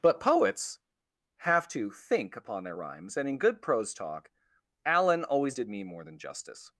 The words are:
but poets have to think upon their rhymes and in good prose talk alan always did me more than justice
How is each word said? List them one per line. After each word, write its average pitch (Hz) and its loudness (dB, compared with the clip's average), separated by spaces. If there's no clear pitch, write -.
but 165 6
poets 269 2
have 170 2
to 104 -4
think - -2
upon 107 -8
their 87 -8
rhymes 85 -8
and 139 -2
in 139 -4
good 220 2
prose 113 0
talk 78 -8
alan 170 4
always 139 0
did 123 -4
me 101 -8
more 87 -10
than 80 -16
justice - -16